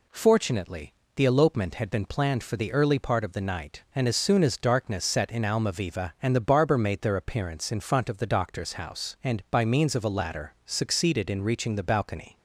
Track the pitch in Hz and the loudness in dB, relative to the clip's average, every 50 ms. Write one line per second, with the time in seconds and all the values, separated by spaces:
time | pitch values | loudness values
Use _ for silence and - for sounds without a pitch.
0 | _ _ - - - 226 226 214 - - 131 101 87 85 95 80 73 - _ _ | _ _ -16 2 6 6 6 6 4 0 -2 -2 -2 -6 -10 -12 -12 -14 _ _
1 | _ _ _ - 135 127 123 135 156 160 - 120 95 87 - - 110 95 - 110 | _ _ _ 2 2 4 6 6 4 4 4 0 -2 -2 -2 -6 -6 -4 -2 -4
2 | 95 _ - - 143 139 139 117 - - - 95 110 98 123 143 147 147 147 131 | -4 _ -2 -2 0 0 0 -2 -4 -4 -4 -4 -4 -2 2 2 4 4 2 0
3 | - - 120 117 107 92 - 104 95 98 92 87 73 71 - - _ _ _ 139 | 0 0 0 0 0 -2 -4 -4 -4 -2 -4 -4 -8 -10 -16 -20 _ _ _ 0
4 | 127 120 113 - - - 196 196 170 127 - - - 123 120 131 _ - 107 87 | 0 0 0 0 2 4 6 6 6 4 2 0 2 2 2 2 _ -2 -6 -4
5 | - - - 127 101 - 117 117 110 101 107 113 110 104 90 107 101 87 - 95 | -2 -2 0 0 -2 -2 -2 -2 0 0 0 0 0 -2 -2 -2 -6 -4 -4 -6
6 | 90 90 - _ - 131 127 127 104 - 131 151 160 147 151 123 107 101 101 - | -6 -6 -8 _ -2 0 0 2 4 4 4 4 6 4 2 2 2 0 -2 -2
7 | - 110 101 92 - - - 113 95 85 82 78 - - - 104 - - 143 131 | -2 -2 -2 -2 -4 -4 -4 -4 -4 -4 -8 -8 -8 -6 -6 -6 -2 0 -2 0
8 | 110 - 110 - 123 98 117 101 90 - - - 82 - - - 85 - - - | 0 -2 -6 -6 -4 0 0 -2 -2 -2 -8 -10 -10 -10 -10 -10 -10 -10 -10 -10
9 | - - - _ - 135 117 101 - _ - 120 117 110 120 139 160 143 - 123 | -10 -12 -12 _ -4 -4 -4 -4 -4 _ 0 0 2 2 2 2 2 2 0 -2
10 | 98 110 95 98 87 80 80 78 76 - _ _ _ - - - 135 - - - | -2 -2 -2 -2 -4 -4 -6 -8 -12 -12 _ _ _ -8 -6 -6 -4 -2 -2 0
11 | - 170 156 123 92 - 101 98 98 110 120 - - 117 107 101 90 - 113 104 | 2 2 0 0 -2 -2 -2 -2 0 -2 -2 -2 -2 -4 -2 -2 0 0 0 0
12 | 95 - - 80 - - _ _ | 0 -2 -8 -12 -12 -16 _ _